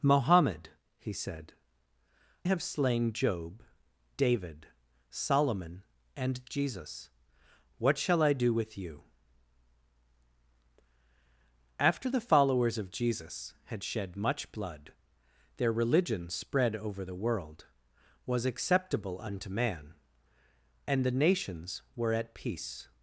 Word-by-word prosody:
"Mohammed," 140 - +5 0.3
he - - -7
said, 80 -1 -6 0.9
"have 185 -1 +1
slain 120 -5 +1
Job, 100 -5 -2 0.5
David, 90 -11 0 0.4
Solomon, 95 - 0 0.3
and 130 0 -3
Jesus. 95 - -5 0.7
What 135 +4 +3
shall 170 +3 +3
I 150 -1 +6
do 120 -3 +2
with 110 -1 -2
you? 85 -7 -9 2.8
After 260 - +4
the 255 -1 +1
followers 135 - +4
of 100 -4 -5
Jesus 110 -5 -3
had 105 - -8
shed 95 -5 -4
much 115 +9 -2
blood, 90 -9 -8 0.7
their 120 -2 +2
religion 115 - +2
spread 120 +4 +1
over 105 -3 -5
the 90 0 -8
world, 90 -7 -3 0.6
was 125 0 0
acceptable 125 - 0
unto 100 -2 -7
man, 95 -9 -2 0.9
and 130 -2 +2
the 130 - +3
nations 125 - +1
were 115 -1 0
at 115 0 -3
peace. - - -6
115 Hz, 105 wpm, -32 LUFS, 95-130 Hz, 2.8 s, I